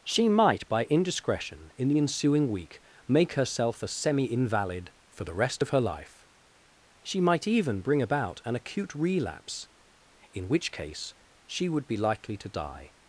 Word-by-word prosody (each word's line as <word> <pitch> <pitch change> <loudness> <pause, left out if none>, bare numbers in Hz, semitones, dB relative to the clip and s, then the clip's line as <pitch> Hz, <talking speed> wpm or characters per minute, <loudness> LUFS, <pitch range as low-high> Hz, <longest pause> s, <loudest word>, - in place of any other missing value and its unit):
She 225 +1 +4
might 215 -1 +5
by 115 +1 +1
indiscretion 150 - -1
in 130 0 0
the 145 +2 +4
ensuing 145 0 +3
week 95 -7 -7 0.3
make 155 +6 +4
herself 120 -4 0
a - - -3
semi 140 -3 +1
invalid 100 -8 -1 0.2
for - - -9
the - - -10
rest - - +1
of - - +1
her - - +4
life; - - -5 0.8
she 190 - -2
might 175 +2 +3
even 210 - +2
bring 145 +4 +2
about 145 +2 -1
an 115 +1 -2
acute 200 +5 -6
relapse, 175 +4 -3 0.7
in 95 -3 -8
which - - +1
case - - -9 0.3
she 180 - -2
would 150 -5 -2
be 115 - -3
likely 110 0 -2
to 105 - -12
die. 70 -7 -9
135 Hz, 165 wpm, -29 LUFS, 110-160 Hz, 0.8 s, might